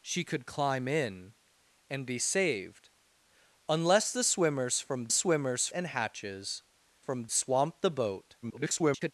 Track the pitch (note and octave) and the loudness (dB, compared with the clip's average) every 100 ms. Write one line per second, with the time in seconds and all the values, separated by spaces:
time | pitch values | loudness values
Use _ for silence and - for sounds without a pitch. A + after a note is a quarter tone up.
0 | - F3+ E3 D#3 A#2+ - C#3 C3 B2+ D#3 | -4 -4 -2 -4 -6 -2 0 0 0 0
1 | A#2+ F#2 F#2 - _ _ _ _ _ C#3 | 0 -6 -16 -20 _ _ _ _ _ -6
2 | B2+ B2 - F#3+ F#3 G#2+ F2+ - _ _ | -4 -2 0 2 2 0 -6 -16 _ _
3 | _ _ _ _ _ _ - D#3 E3+ G3+ | _ _ _ _ _ _ -2 2 6 6
4 | - B3 B3 - D#3+ C#3 B2 - - C3 | 4 0 2 4 2 2 0 -2 -2 -6
5 | A#2 - F#3 D#3 C3+ B2 - F3 F3 B2+ | 0 0 4 2 2 0 -2 -4 -4 -2
6 | A2 - G#2 G2 G2 - _ _ _ _ | -4 -4 -8 -8 -8 -10 _ _ _ _
7 | - B2+ A2+ - - C3 D3+ - G3 C3+ | -6 -6 -2 -2 2 2 2 0 -2 0
8 | A2 F#2+ _ - A#2 A#2 D3+ - D#3+ C#3 | -2 -2 _ -10 -10 -6 -4 2 2 2
9 | E3 | -2